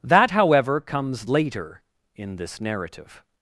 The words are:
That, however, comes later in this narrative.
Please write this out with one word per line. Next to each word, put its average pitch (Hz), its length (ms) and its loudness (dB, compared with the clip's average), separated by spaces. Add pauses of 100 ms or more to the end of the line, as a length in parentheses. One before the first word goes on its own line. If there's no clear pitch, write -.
That, 185 280 4
however, 151 500 2
comes 131 500 -6
later 113 540 -4 (340)
in 98 200 -10
this 87 260 -12
narrative. 98 640 -8 (180)